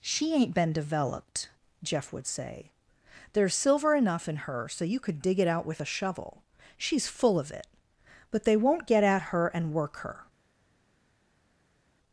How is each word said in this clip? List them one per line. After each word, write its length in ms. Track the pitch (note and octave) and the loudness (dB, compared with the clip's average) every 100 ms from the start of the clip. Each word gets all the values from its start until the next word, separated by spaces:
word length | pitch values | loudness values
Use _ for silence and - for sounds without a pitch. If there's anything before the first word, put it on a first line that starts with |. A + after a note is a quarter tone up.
"She 300 | - - D#4 | -6 -2 0
ain't 220 | D#4 A3 | 2 2
been 180 | F3 E3 | 2 0
developed," 760 | D#3+ D3 D#3 C#3 - _ - - _ _ _ | 0 -2 -2 -2 -4 _ -10 -10 _ _ _
Jeff 300 | - D3+ - | -4 -4 -4
would 120 | - | -10
say. 460 | C3+ - B2+ - D3+ _ _ _ _ - - | -8 -8 -10 -12 -18 _ _ _ _ -20 -4
"There's 200 | G#3+ F#3+ | 0 2
silver 400 | - C#4 C#4+ D4+ | 2 4 4 4
enough 360 | D4 A3 E3+ - | 4 2 0 -6
in 180 | D3+ - | -8 -6
her 220 | B2 A2+ | -8 -8
so 160 | - | -6
you 120 | E3+ B3+ | -4 -4
could 240 | - D3+ | -4 -2
dig 200 | F3+ F#3+ | 0 2
it 60 | F3 | 2
out 180 | E3 | 2
with 160 | D3+ D#3+ | -2 -6
a 60 | C#3+ | -6
shovel. 580 | - F#3+ E3+ - - _ _ - _ | -4 -4 -4 -12 -18 _ _ -20 _
She's 300 | - D4+ - | -2 -2 -2
full 320 | - A#3+ F3 | 2 4 4
of 100 | C#3+ | -2
it. 160 | - - _ _ _ _ - _ | -12 -14 _ _ _ _ -20 _
But 140 | A3 | 0
they 120 | A3+ G#3+ | 4 4
won't 300 | B3 E4 | 4 2
get 200 | - A3 | 2 4
at 280 | G3+ G3 - | 6 2 0
her 160 | F3 E3+ | 0 0
and 240 | E3+ D#3+ | -2 -2
work 240 | D#3 D3 - | -2 -4 -8
her." 280 | - - - _ _ _ _ _ _ _ _ _ _ _ _ _ _ _ _ _ _ | -12 -14 -20 _ _ _ _ _ _ _ _ _ _ _ _ _ _ _ _ _ _